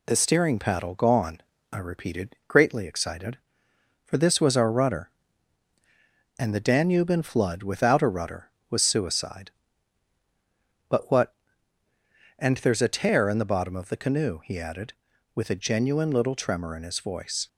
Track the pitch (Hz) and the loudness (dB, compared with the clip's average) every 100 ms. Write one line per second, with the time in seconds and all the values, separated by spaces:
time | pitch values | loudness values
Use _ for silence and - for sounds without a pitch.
0 | - 117 - 160 170 110 107 87 87 92 | 0 0 2 2 2 0 0 -2 -4 0
1 | 117 120 80 82 _ _ _ 104 87 87 | 4 4 0 -10 _ _ _ -10 -10 -8
2 | - 85 98 _ _ 143 156 117 87 - | -8 -8 -10 _ _ 4 4 0 -8 -6
3 | - 82 95 - _ _ _ _ _ _ | -6 -6 -10 -12 _ _ _ _ _ _
4 | _ 135 170 - 151 123 113 117 131 85 | _ 2 2 4 4 4 2 2 0 -2
5 | 85 _ _ _ _ _ _ _ _ _ | -8 _ _ _ _ _ _ _ _ _
6 | _ _ _ - 117 104 107 127 175 175 | _ _ _ -6 -2 0 4 4 4 2
7 | 170 170 - - 95 87 101 95 120 147 | 2 0 0 0 0 -2 -6 0 4 4
8 | 139 90 85 90 - _ _ 117 - 113 | 2 -2 -8 -10 -16 _ _ 0 2 2
9 | 87 - - 95 98 _ _ _ _ _ | 0 -4 -6 -12 -18 _ _ _ _ _
10 | _ _ _ _ _ _ _ _ _ 127 | _ _ _ _ _ _ _ _ _ -2
11 | - 131 117 _ _ _ _ _ _ _ | 2 2 2 _ _ _ _ _ _ _
12 | _ _ - _ 131 127 139 113 120 - | _ _ -20 _ -2 2 2 2 0 0
13 | 208 175 101 107 101 95 90 92 87 110 | 0 2 2 0 0 -2 -2 -8 -8 -6
14 | 131 143 147 80 - 92 82 82 113 - | -2 -2 -2 -6 -8 -8 -8 -10 -12 -16
15 | _ _ _ - 110 131 - 110 127 147 | _ _ _ -6 -4 -4 0 0 0 0
16 | 160 127 120 135 - 87 85 80 85 - | 0 0 0 -2 -4 -4 -4 -8 -8 -8
17 | 104 87 - - - | -8 -8 -8 -8 -8